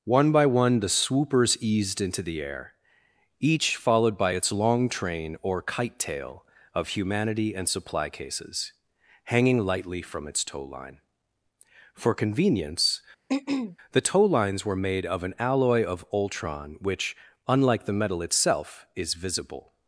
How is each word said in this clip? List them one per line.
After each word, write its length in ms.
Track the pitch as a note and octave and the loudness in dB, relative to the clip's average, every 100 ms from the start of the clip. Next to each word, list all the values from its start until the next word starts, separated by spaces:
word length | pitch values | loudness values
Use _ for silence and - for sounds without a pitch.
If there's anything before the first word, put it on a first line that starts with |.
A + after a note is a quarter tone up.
One 260 | - B2+ D3+ | 4 4 6
by 160 | D3+ C#3+ | 6 4
one 320 | B2 B2 A#2+ | 4 4 4
the 100 | G2 | 2
swoopers 720 | - - C3+ D3 B2+ A#2 - | 0 2 0 2 4 4 2
eased 400 | A2+ G#2+ G2 F#2+ | 2 2 0 -2
into 220 | F#2+ F#2+ | -4 -4
the 180 | F2 E2 | -6 -6
air, 320 | C#2+ C2+ B1+ _ _ _ _ _ _ _ | -6 -10 -12 _ _ _ _ _ _ _
each 380 | C#3+ D#3+ - - | 0 2 0 0
followed 400 | - A2+ A2+ F#2+ | 4 4 4 2
by 140 | F#2 | 0
its 200 | F#2 - | 0 -2
long 380 | G2+ A2 A#2+ B2 | 2 2 2 0
train 480 | - F#2 E2 D#2+ D#2+ | -2 -4 -4 -6 -6
or 200 | F#2+ F2+ | -4 -4
"kite 380 | - - B2 _ | -4 -6 -6 _
tail" 460 | - C#2+ B1+ C2 _ _ _ | -6 -6 -8 -14 _ _ _
of 160 | F2 E2 | -6 -4
humanity 640 | - F#2+ G#2 A2 G#2+ G#2+ | -4 -2 -2 -2 -2 -2
and 140 | F#2+ F2+ | -2 -4
supply 400 | F#2+ - E2 D2+ | -4 -4 -4 -4
cases 640 | - C#2 - - - - _ _ _ _ _ | -8 -10 -10 -8 -10 -10 _ _ _ _ _
hanging 360 | - A#2+ B2+ B2 | -2 2 4 4
lightly 420 | F#2+ F#2 F2+ F2 | 2 -2 -4 -10
from 240 | E2+ E2 D2 | -8 -10 -6
its 180 | - | -6
tow 200 | - D2 | -6 -8
line. 380 | C2+ C2 C2+ C2+ _ _ _ _ _ _ _ - - | -12 -14 -16 -20 _ _ _ _ _ _ _ -20 -20
For 220 | - A#2+ G#2+ | -2 0 0
convenience, 840 | G#2+ G#2+ G3 A2 D2+ E2+ - - - - _ C#4 C#4 C#4 A3 F3 - | -2 2 2 2 -2 2 0 0 -12 -20 _ -4 -2 -4 -4 -12 0
the 100 | - | 0
tow 220 | - F#3 | 2 4
lines 420 | G#3 C#3 G2+ G2 G#2 | 4 4 2 -2 -2
were 100 | F#2+ | -2
made 300 | F#2+ F#2+ F2 | 0 -2 -2
of 160 | F#2 | -4
an 140 | F2+ - | -4 -4
alloy 460 | A#2+ C3+ B2+ A#2+ | 0 2 4 2
of 220 | F2+ F2+ - | 2 -4 -4
ultron 680 | G2+ G2+ - F2 D2 D2 D#2 | -2 -2 -4 -6 -8 -10 -6
which, 360 | G2 F#2+ - - - _ - | -4 -4 -6 -10 -20 _ 0
unlike 400 | C3 C3 A2 - | 4 4 2 0
the 80 | |
metal 280 | G2+ G#2 F2 | -2 -2 -2
itself, 640 | E2+ - F3 D#2 D2+ - - - | -2 0 2 0 -4 -18 -16 -8
is 180 | E2+ | -6
visible. 600 | E2+ F#2 E2+ C#2+ C2+ _ _ | -6 -6 -6 -8 -14 _ _